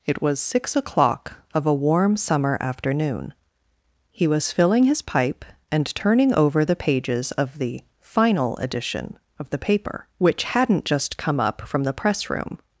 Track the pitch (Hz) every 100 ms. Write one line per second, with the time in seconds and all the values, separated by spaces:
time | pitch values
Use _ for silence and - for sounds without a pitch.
0 | - - 151 143 - 247 - 285 269 -
1 | 127 - - - _ 160 147 143 143 165
2 | 196 214 - 151 139 139 131 127 135 143
3 | 156 101 65 - _ _ _ _ _ _
4 | _ - 160 151 - - 175 233 262 294
5 | - 139 127 - - - _ 156 143 -
6 | 202 233 269 196 147 151 156 175 - 131
7 | 127 120 127 - 135 143 123 127 _ _
8 | _ - 226 185 120 - 127 120 - -
9 | - - _ _ - 139 - 208 - -
10 | - _ 175 - - 240 254 175 - 143
11 | - - - 143 107 - - 143 139 139
12 | 208 202 - - - - _ _